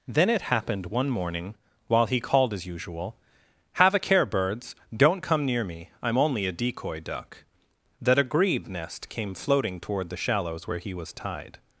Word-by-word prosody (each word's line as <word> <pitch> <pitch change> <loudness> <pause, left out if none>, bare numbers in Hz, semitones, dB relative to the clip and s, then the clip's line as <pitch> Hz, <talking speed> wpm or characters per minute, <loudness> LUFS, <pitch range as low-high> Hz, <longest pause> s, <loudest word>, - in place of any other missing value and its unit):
Then 170 +7 +4
it 225 -5 +2
happened 105 -6 -1
one 125 +8 0
morning, 90 -2 -4 0.3
while 115 0 +5
he 125 - +1
called 130 -2 +3
as 95 -3 -6
usual: 85 -1 -7 0.6
"Have 185 +2 +7
a 200 - +4
care, 190 0 +4
birds! 95 +6 -2 0.2
Don't 155 - +5
come 160 -5 +1
near 120 -3 +1
me! 85 -2 -10
I'm 120 0 0
only 130 -9 +2
a - - 0
decoy 90 -5 -4
duck," - - -9 0.6
that 125 +2 +5
a - - +7
grebe 165 - +1
nest 85 -3 -8
came 100 -4 -5
floating 120 - 0
toward 95 -2 -4
the 90 - -7
shallows 85 -8 -2
where 85 - -3
he 95 +1 -7
was 85 -2 -8
tied. - - -8
110 Hz, 185 wpm, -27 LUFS, 90-135 Hz, 0.6 s, Have